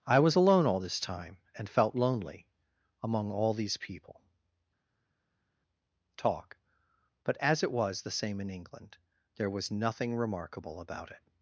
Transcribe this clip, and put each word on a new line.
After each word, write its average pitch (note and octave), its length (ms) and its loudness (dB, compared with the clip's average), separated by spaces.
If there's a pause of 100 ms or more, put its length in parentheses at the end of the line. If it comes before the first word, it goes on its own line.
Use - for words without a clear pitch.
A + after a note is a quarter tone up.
I C3 140 6
was D#3 160 6
alone F#3 300 6
all G2 140 2
this F#2 220 -4
time, F2 400 -8 (180)
and A2 120 -8
felt A2 240 4
lonely, A#2 540 -2 (560)
among A2 280 -2
all G#2+ 220 2
these G#2+ 240 -4
people; - 440 -14 (1900)
talk - 420 -2 (680)
but - 140 -2
as D3+ 240 2
it F3+ 100 -2
was G#2 300 -2
the G#2 100 -10
same G#2 300 -4
in G2 100 -6
England F#2+ 480 -14 (380)
there G2+ 140 -2
was G2 200 -6
nothing A2+ 460 -2
remarkable F2 640 -6
about E2+ 300 -10
it - 100 -18 (220)